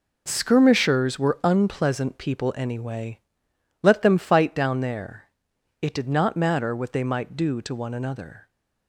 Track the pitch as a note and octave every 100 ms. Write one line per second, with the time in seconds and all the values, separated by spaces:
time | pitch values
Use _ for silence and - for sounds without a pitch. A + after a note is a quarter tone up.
0 | _ _ - - - A#3+ C4 A#3+ - C3
1 | B2+ - C#3 - F3 F#3 G3+ - D3+ C3
2 | C3 - - C3 B2+ C3+ B2+ A#2 A#2 A2+
3 | A2+ A2+ _ _ _ _ _ _ F#3+ G#3+
4 | G#3 F#3 - E3 D#3+ - C3+ B2+ B2+ A2+
5 | F#2 - _ _ _ _ _ _ D3+ -
6 | B2+ D3 G3 E3+ E3 D#3+ A#2 A#2+ B2 C3+
7 | B2+ B2 A#2+ C3+ D#3+ A#2+ - A#2+ A#2 A#2+
8 | C3 C3+ E2 - _ _ _ _